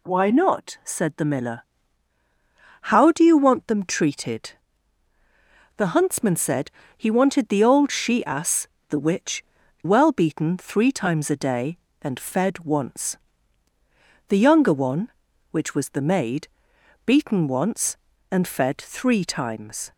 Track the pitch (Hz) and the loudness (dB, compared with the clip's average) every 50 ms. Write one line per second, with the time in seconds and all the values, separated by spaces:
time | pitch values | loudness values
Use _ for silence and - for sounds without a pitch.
0 | _ 180 185 180 190 208 233 302 370 359 123 - _ - - _ _ - - - | _ -2 0 0 2 4 4 4 4 2 0 -2 _ -16 -20 _ _ -12 -6 -4
1 | 180 156 - - 160 151 143 131 123 120 117 120 _ _ _ _ _ _ _ _ | -4 -4 -2 -2 -2 -2 -2 -2 -4 -6 -8 -10 _ _ _ _ _ _ _ _
2 | _ _ _ _ _ _ _ _ _ _ _ _ _ - _ _ - - - 202 | _ _ _ _ _ _ _ _ _ _ _ _ _ -20 _ _ -4 2 4 6
3 | 262 330 320 - 330 339 330 294 277 262 254 - _ - 226 208 190 - - - | 6 6 6 6 6 6 6 6 6 4 2 2 _ -2 -2 -2 -2 -4 -2 0
4 | - 147 139 - - 131 113 110 - - - _ _ _ _ _ _ _ _ _ | 0 0 -2 -4 -8 -8 -8 -8 -10 -18 -20 _ _ _ _ _ _ _ _ _
5 | _ _ _ _ _ _ _ _ _ _ _ _ _ _ _ - 208 175 - 320 | _ _ _ _ _ _ _ _ _ _ _ _ _ _ _ -4 -4 0 2 2
6 | 370 370 - - - 208 170 - - - 135 123 151 - _ _ _ _ _ _ | 2 2 -2 -2 0 0 0 0 0 -2 -2 -4 -4 -8 _ _ _ _ _ _
7 | - 220 220 240 269 277 - 294 226 _ 208 196 214 240 269 285 285 269 - - | -4 0 2 4 2 4 2 0 -2 _ 2 2 4 6 6 4 2 0 -2 -6
8 | - - 240 240 - - 135 143 170 - - - - _ _ _ _ _ - 143 | -2 -2 -2 -2 -2 -4 -6 -6 -4 -4 -4 -4 -6 _ _ _ _ _ -6 -2
9 | 135 156 175 202 _ - - - _ _ _ _ _ _ _ _ - 160 196 240 | -2 -2 -2 -2 _ -10 -10 -10 _ _ _ _ _ _ _ _ -2 2 4 4
10 | 302 320 - - 170 156 - - 151 160 180 175 - - - 202 226 269 - - | 4 4 4 2 0 0 0 -2 -2 -2 -2 -4 -8 -4 -2 0 0 0 0 -2
11 | - 180 170 156 143 - 147 139 - 135 127 120 123 151 170 _ _ _ _ _ | -4 -2 -2 -2 -2 -4 -4 -4 -2 -4 -2 -2 -4 -6 -8 _ _ _ _ _
12 | - 147 127 - - - - 196 185 196 185 - 165 147 151 147 127 - _ - | -8 -8 -8 -8 -10 -6 -4 -2 -2 -2 -4 -6 -6 -4 -2 -2 -2 -6 _ -10
13 | - - - _ _ _ _ _ _ _ _ _ _ _ _ _ _ _ _ _ | -10 -10 -10 _ _ _ _ _ _ _ _ _ _ _ _ _ _ _ _ _
14 | _ _ _ _ _ _ 208 196 220 285 320 320 277 208 156 131 135 127 131 160 | _ _ _ _ _ _ 2 4 6 6 6 6 4 2 2 0 -2 -2 -2 -4
15 | 214 - _ _ _ _ _ _ _ _ - 165 147 - - 147 131 - - 147 | -6 -8 _ _ _ _ _ _ _ _ -6 -6 -6 -4 -4 -6 -6 -4 -6 -4
16 | 135 156 196 185 127 113 123 156 - _ _ _ _ _ _ _ _ _ _ _ | -2 0 0 0 -2 -2 -6 -6 -8 _ _ _ _ _ _ _ _ _ _ _
17 | _ - 254 294 - - 220 185 160 139 127 127 156 214 - - - - - _ | _ 2 2 2 2 0 0 0 0 0 0 -2 -2 -2 -4 -4 -6 -8 -8 _
18 | _ _ _ _ _ _ 185 185 180 - - - 135 131 147 - - - - - | _ _ _ _ _ _ -2 -2 -2 -2 -2 -2 0 0 -2 -6 -12 -16 -14 -2
19 | - 254 240 208 170 - - 165 135 117 110 110 107 104 101 - - - _ | 0 0 0 0 -2 -4 -6 -6 -6 -6 -8 -10 -12 -14 -12 -14 -14 -14 _